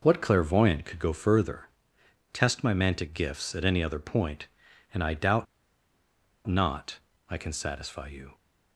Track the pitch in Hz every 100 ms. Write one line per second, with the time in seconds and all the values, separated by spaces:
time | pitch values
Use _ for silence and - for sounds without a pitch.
0 | 151 170 - 98 78 95 110 73 - 82
1 | 85 78 - 110 95 - - _ _ _
2 | _ _ _ - 123 - 123 95 95 87
3 | 78 80 78 69 - 87 92 90 80 76
4 | - 117 80 73 - _ _ - _ 98
5 | 80 78 95 107 - _ _ _ _ _
6 | _ _ _ _ - 92 87 65 - -
7 | _ _ _ 85 87 76 76 69 - -
8 | 73 69 67 _ _ _ _